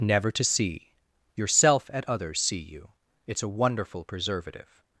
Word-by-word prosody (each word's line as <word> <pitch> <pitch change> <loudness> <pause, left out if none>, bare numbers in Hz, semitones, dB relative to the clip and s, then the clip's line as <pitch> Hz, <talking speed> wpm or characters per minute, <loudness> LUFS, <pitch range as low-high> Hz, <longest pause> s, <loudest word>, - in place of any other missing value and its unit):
Never 105 0 +2
to 130 - -1
see 100 - 0 0.5
yourself 135 +7 +5
at 135 -1 -6
others 90 -10 -3
see 100 - +1
you, 75 -2 -16 0.4
it's - - -4
a - - -3
wonderful 105 -5 -2
preservative. 90 +1 -8
105 Hz, 145 wpm, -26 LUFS, 90-120 Hz, 0.5 s, yourself